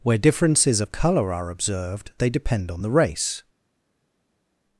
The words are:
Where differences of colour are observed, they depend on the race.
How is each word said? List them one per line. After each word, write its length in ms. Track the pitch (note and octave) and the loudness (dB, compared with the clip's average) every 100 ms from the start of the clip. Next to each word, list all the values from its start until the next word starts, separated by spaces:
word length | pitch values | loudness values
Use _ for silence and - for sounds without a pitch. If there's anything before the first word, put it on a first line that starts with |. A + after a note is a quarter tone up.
Where 140 | A#2+ A2+ | 2 4
differences 640 | D3+ - E3 D3+ C#3 G#2 | 4 4 2 4 2 2
of 140 | G#2 | -2
colour 400 | - D#3+ F#3 F#2+ | 0 2 2 0
are 180 | F2 F2 | -4 -6
observed, 600 | F2 - F#2 F2+ G2+ - _ | -6 -6 -4 -6 -8 -12 _
they 100 | B2 | -2
depend 400 | C3+ - A2+ F2 | -2 -2 -2 -4
on 140 | F2 | -6
the 80 | G#2 | -2
race. 540 | C#3+ B2 D#2 - - _ _ _ _ _ _ _ _ _ _ _ _ _ | 0 0 -2 -8 -8 _ _ _ _ _ _ _ _ _ _ _ _ _